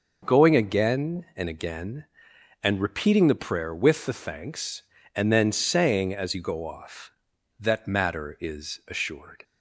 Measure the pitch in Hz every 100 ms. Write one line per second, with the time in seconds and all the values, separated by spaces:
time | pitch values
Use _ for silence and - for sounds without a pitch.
0 | _ _ - 127 160 147 104 101 110 131
1 | 151 175 170 - 87 80 85 82 92 135
2 | - _ - - _ _ 104 98 101 -
3 | 202 208 165 110 - 90 82 82 131 156
4 | - - - 76 98 - - - _ _
5 | _ - 104 113 107 - - 175 170 98
6 | 95 98 92 95 87 80 80 71 - -
7 | - _ _ _ _ _ 107 110 - 98
8 | 92 82 73 76 82 76 76 - - -
9 | - 73 - - - _